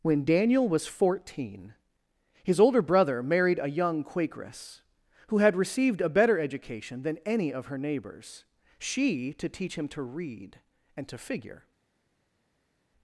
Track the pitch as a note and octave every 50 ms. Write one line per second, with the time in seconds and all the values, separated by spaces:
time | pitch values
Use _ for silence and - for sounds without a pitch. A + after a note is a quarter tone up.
0 | - E3 D#3 D3 C#3 D#3 D#3+ F3+ G#3+ A#3 B3 C4+ B3+ G#3+ E3 D3+ - - - -
1 | G3+ F3+ F#3 F#3+ - - - - C3 G#2 G2 G2 F2+ G#2 A2 _ _ _ _ _
2 | _ _ _ _ _ _ _ _ _ - F3+ D#3 G#3 C4+ B3+ B3 E3 C#3 F#3 F#3+
3 | F#3 C#3 C3 A#2+ B2 C3+ E3 F3+ F3+ F3+ F3+ D#3+ C#3 C#3+ C#3+ E3 F3+ F3 E3 D3+
4 | C#3 - - F3+ E3 C#3+ - - G2 A2 - - - - - - _ _ _ _
5 | _ _ _ _ - - A3 G#3 G#3 G#3+ F#3 F3+ F#3+ - - C4 C4 C4 G#3+ E3
6 | F#3 D#3+ C#3+ G3 A3+ A#3 G#3+ E3 D3+ C3+ C3+ C3+ - - B2 G#2+ - - B2 B2
7 | C3 D#3 D#3 - _ G#3 A3+ A#3 F3+ C#3+ B2+ C3 A#2 A#2+ C#3+ C3 C#3 D3 D3+ C3
8 | G#2+ G2+ D#2+ - - - - - _ _ _ _ _ _ _ _ - - - B3
9 | C#4 C#4 F3+ B2 B2 C3+ D#3 - - E3 - - F#3+ E3 - E3+ D3+ C#3 - D3+
10 | C3+ A#2+ B2+ E3 F3+ C#3 A2+ G#2 G2+ - - - _ _ _ _ _ _ _ -
11 | E3 - C3+ A#2+ - - C#4 D#3 G#2 G2 F#2+ - _ _ _ _ _ _ _ _
12 | _ _ _ _ _ _ _ _ _ _ _ _ _ _ _ _ _ _ _ _